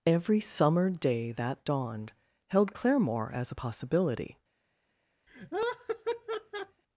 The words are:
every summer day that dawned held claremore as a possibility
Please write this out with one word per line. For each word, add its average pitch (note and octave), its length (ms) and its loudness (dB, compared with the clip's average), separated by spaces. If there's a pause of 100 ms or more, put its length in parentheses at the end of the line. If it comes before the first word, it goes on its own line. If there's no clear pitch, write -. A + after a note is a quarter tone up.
every E3+ 320 4
summer F3 500 2
day A#2+ 440 -2
that B2 300 -4
dawned A#2 500 -4 (340)
held G3 260 2
claremore D#3+ 640 2
as B2 200 -4
a B2 40 -8
possibility B2+ 840 -2 (2500)